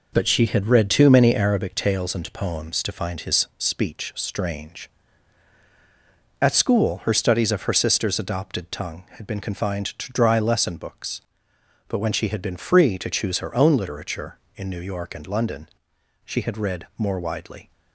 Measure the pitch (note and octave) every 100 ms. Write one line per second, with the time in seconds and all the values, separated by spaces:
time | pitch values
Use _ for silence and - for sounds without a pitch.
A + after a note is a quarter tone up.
0 | _ A2+ F#2+ - A2+ G2+ G#2 A#2+ G2+ -
1 | C#3+ B2+ A#2+ - G2+ G2+ F#2+ - G2+ F#2+
2 | F2+ F2+ E2 - F#2+ D#2+ D#2 - - -
3 | F2 E2+ - - - _ - - G2 -
4 | - - - - F2+ D2+ D#2 E2+ - _
5 | _ _ _ _ _ _ _ _ _ _
6 | _ _ _ _ C3+ - - B3 G#2 F#2
7 | - A2 - A#2 G#2+ G#2 - - A#2+ -
8 | G#2+ F#2+ G2 F#2+ F#2+ F#2+ E2+ - F2 E2
9 | - - G#2+ G#2 G#2+ G2 G#2 G2+ G2 -
10 | - - A#2 A2+ A2 A#2 - E2 D#2 _
11 | - - _ _ _ _ _ _ _ G#2
12 | A2 - G2+ G2 F#2+ F2+ - F3+ C#3+ F#2
13 | F#2 - G2 F2 E2+ A#2+ D3+ C#3 F2+ D2
14 | - - D2+ - _ - G2 F2 F#2 F2+
15 | F2 D#2+ D#2 G#2 A2+ C#2+ D#2 _ _ _
16 | _ _ - - A2+ G#2+ G2+ F2+ - -
17 | G#2 F#2+ E2+ E2 - - - _ _